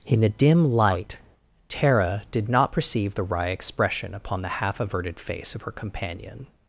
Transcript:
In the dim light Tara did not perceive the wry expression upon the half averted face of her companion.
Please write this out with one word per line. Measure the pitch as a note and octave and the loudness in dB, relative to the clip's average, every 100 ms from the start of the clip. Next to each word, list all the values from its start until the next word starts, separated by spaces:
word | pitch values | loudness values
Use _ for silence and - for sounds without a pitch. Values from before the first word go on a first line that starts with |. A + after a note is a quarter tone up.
In | - A#2 | 2 2
the | A2 | 2
dim | - C#3+ E3 D#3 | 4 6 6 6
light | A#2 G#2+ F2+ - - - _ _ _ _ | 4 4 2 -4 -14 -16 _ _ _ _
Tara | - C#3+ A#2+ F2+ G2+ - | 0 4 4 2 -2 -4
did | A#2 A2 | -4 2
not | B2 C#3 | 2 2
perceive | - - A2+ G2+ | 0 0 0 -2
the | G#2 | -4
wry | F#2+ F2 F2 | -4 -2 -2
expression | F#2 - - G2+ - F#2 | -2 -6 0 0 0 -8
upon | G2 - F#2+ | -10 -6 -6
the | F2+ - | -4 -4
half | G2+ - | -4 -2
averted | G#2 F#2 F2+ E2+ | -4 -2 -4 -8
face | - F2 - | -10 -6 -4
of | A#2 | -6
her | - | -8
companion. | - G#2 - F#2+ E2+ - A2+ C3+ _ | -8 -8 -6 -8 -8 -12 -14 -18 _